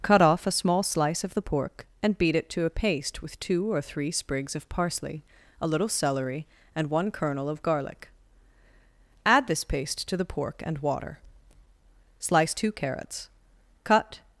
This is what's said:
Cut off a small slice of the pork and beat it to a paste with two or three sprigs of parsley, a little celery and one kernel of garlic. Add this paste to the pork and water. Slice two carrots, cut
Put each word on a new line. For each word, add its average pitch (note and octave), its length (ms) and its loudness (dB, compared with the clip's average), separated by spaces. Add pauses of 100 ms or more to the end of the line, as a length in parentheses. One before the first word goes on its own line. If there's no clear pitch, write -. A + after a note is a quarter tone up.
Cut G3+ 200 6
off E3+ 260 6
a F#3+ 40 2
small F3+ 300 2
slice D#3+ 420 0
of F#3+ 120 -8
the G#3 80 0
pork - 420 -4 (160)
and G#3 160 2
beat D#3+ 180 2
it - 140 0
to E3+ 160 -2
a E3 60 0
paste E3 500 -2
with - 180 -12
two F#3+ 320 0
or D#3 100 0
three C#3+ 280 -4
sprigs C#3 460 -4
of D3+ 120 -8
parsley, D#3 560 -4 (380)
a E3 60 -2
little D#3+ 220 0
celery C#3 580 -2 (280)
and D#3 140 -2
one E3+ 220 0
kernel C#3+ 380 -2
of D3+ 120 -6
garlic. - 480 -2 (1160)
Add B3+ 200 6
this D#3+ 180 -2
paste - 440 -4
to F#3 100 -2
the F3+ 80 -2
pork - 400 -6
and D#3+ 140 -4
water. C#3+ 400 -4 (1000)
Slice D#3+ 360 4
two G#3+ 160 0
carrots, - 580 -6 (540)
cut - 380 2 (180)